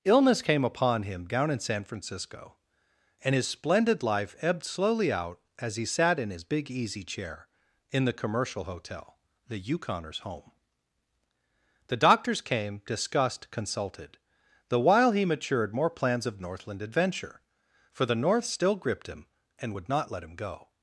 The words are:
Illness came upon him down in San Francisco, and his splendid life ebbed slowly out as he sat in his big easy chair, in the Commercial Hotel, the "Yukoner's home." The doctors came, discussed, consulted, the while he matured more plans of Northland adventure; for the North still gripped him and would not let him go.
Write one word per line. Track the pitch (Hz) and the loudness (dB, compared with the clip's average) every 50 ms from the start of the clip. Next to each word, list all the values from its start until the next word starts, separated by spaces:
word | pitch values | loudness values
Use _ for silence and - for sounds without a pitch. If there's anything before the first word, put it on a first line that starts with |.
| _ | _
Illness | 185 214 277 277 269 226 - | 8 8 8 8 6 4 4
came | - - 151 143 131 | 2 2 2 4 2
upon | 117 - - 131 123 117 110 101 | 0 2 2 2 2 2 2 -2
him | 101 95 90 87 | -4 -6 -8 -6
down | 90 117 123 143 160 | -2 0 0 0 0
in | 147 117 | -2 -4
San | - - 110 104 101 | -2 -4 -4 -4 -4
Francisco, | - 120 101 - - 98 87 - _ - - - - _ _ _ _ _ _ _ _ _ _ _ _ _ _ - | -8 -10 -10 -10 -10 -10 -10 -10 _ -12 -18 -18 -20 _ _ _ _ _ _ _ _ _ _ _ _ _ _ -2
and | 131 135 | 0 2
his | 131 123 | 2 0
splendid | - - _ - 147 175 214 233 233 220 - | -2 -6 _ 0 2 2 4 4 2 0 0
life | - 110 104 101 104 98 - - | 0 0 0 0 -2 -4 -8 -4
ebbed | - 165 180 165 - | -2 -2 -2 -2 -6
slowly | - - - 190 214 233 226 208 147 | -10 -4 -2 0 0 2 2 0 0
out | 107 90 87 87 87 _ _ _ _ - | 0 -2 -4 -6 -10 _ _ _ _ -8
as | 127 117 98 | -8 -6 -4
he | 113 113 | -4 -4
sat | - - - 165 175 180 | -4 0 2 2 2 2
in | 151 120 104 | 0 -2 -6
his | 92 85 82 | -8 -10 -6
big | _ 147 151 143 131 | _ -4 -4 -4 -4
easy | 127 127 120 104 - 107 92 | -6 -6 -6 -6 -6 -10 -10
chair, | - - - 95 82 76 - - _ _ _ _ _ _ _ _ _ | -10 -8 -8 -8 -10 -10 -14 -18 _ _ _ _ _ _ _ _ _
in | - 135 135 | 0 2 2
the | 123 117 | 2 0
Commercial | - - 110 104 120 131 - - 104 92 | -2 -4 -2 -2 -2 -2 -2 -6 -8 -8
Hotel, | 98 92 87 - - 104 80 - - _ _ _ _ _ _ _ | -8 -10 -10 -10 -12 -12 -12 -12 -18 _ _ _ _ _ _ _
the | _ 117 101 | _ -10 -10
"Yukoner's | 92 107 156 170 - - 101 87 80 80 78 - | -4 -4 -4 -4 -4 -6 -6 -6 -6 -10 -12 -10
home." | - 110 90 85 - - _ _ _ _ _ _ _ _ _ _ _ _ _ _ _ _ _ _ _ _ _ _ _ _ _ _ _ | -10 -10 -12 -12 -14 -20 _ _ _ _ _ _ _ _ _ _ _ _ _ _ _ _ _ _ _ _ _ _ _ _ _ _ _
The | - 127 | -6 0
doctors | 110 147 170 214 226 - 247 226 - | 4 8 8 8 6 4 -4 -4 -4
came, | - - 135 113 104 104 101 104 _ | -2 -2 -2 -2 -2 -4 -8 -10 _
discussed, | - 117 - - - - 151 131 123 - - - _ | -6 -6 -6 -4 -2 2 2 2 2 0 -6 -14 _
consulted, | - 120 107 - - 110 101 95 - - 76 - - _ _ _ _ _ _ _ _ _ _ _ | -8 -6 -6 -4 -4 -4 -4 -6 -6 -12 -18 -18 -20 _ _ _ _ _ _ _ _ _ _ _
the | 123 120 | 0 4
while | 123 165 196 226 254 254 | 6 6 8 8 6 6
he | 208 202 202 | 4 2 2
matured | 175 156 143 - - 139 120 110 101 104 | 2 0 -2 0 0 2 2 2 0 0
more | 127 156 160 | 0 0 0
plans | - - 135 127 123 120 113 | 0 0 0 0 0 0 -2
of | 123 104 98 | -4 -6 -6
Northland | 92 87 92 92 - 107 101 95 | -10 -10 -10 -10 -10 -10 -8 -8
adventure; | 104 110 117 160 180 - - - - - - - _ _ _ _ _ _ _ _ _ _ | -8 -2 2 2 2 2 0 -4 -8 -10 -16 -20 _ _ _ _ _ _ _ _ _ _
for | _ - 135 | _ -2 0
the | 113 117 | 2 2
North | 113 123 170 214 240 233 | 2 4 2 2 2 0
still | - - - 170 185 214 | -2 -2 0 2 2 2
gripped | 180 - 135 104 - - | 0 -2 -2 -2 -2 -6
him | - 78 76 76 _ _ _ _ _ _ _ | -14 -14 -14 -16 _ _ _ _ _ _ _
and | 135 117 101 | -8 -6 -6
would | 98 90 - | -8 -4 -2
not | 135 151 131 104 110 | -2 -2 -2 -4 -8
let | 90 85 | -10 -10
him | 82 82 | -12 -10
go. | 82 107 98 80 - - _ _ _ | -8 -8 -8 -8 -10 -16 _ _ _